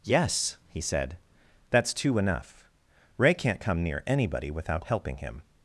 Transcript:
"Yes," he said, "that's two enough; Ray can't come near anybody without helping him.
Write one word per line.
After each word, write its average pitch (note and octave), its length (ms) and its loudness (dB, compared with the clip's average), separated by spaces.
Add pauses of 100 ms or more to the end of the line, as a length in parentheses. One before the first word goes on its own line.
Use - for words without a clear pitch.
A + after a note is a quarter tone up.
"Yes," - 540 2 (100)
he - 140 -8
said, C#2+ 360 -2 (520)
"that's A#2+ 240 4
two C3+ 240 0
enough; G2 480 -2 (520)
Ray D3 160 6
can't A2+ 280 -2
come F2 240 0
near D2+ 220 -2
anybody E2 460 -2
without D#2+ 340 -4
helping D#2 320 -4
him. C2+ 240 -10 (220)